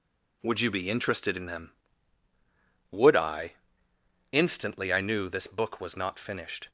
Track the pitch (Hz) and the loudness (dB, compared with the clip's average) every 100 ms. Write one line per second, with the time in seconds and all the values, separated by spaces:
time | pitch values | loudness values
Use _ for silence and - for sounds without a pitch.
0 | _ _ _ _ 110 113 120 98 90 117 | _ _ _ _ -2 2 2 0 0 0
1 | - - 101 90 90 85 82 _ _ _ | 0 0 -2 -4 -6 -10 -12 _ _ _
2 | _ _ _ _ _ _ _ _ _ 95 | _ _ _ _ _ _ _ _ _ 6
3 | 139 101 80 76 85 - _ _ _ _ | 8 8 2 -4 -8 -12 _ _ _ _
4 | _ _ _ 139 170 - 107 - 95 92 | _ _ _ 2 2 0 -4 -4 0 0
5 | 98 110 92 95 - 95 113 - 110 95 | 2 -2 -2 -6 -6 -4 -4 -4 -10 -4
6 | 95 - - 95 82 - - | -6 -6 -10 -10 -10 -12 -12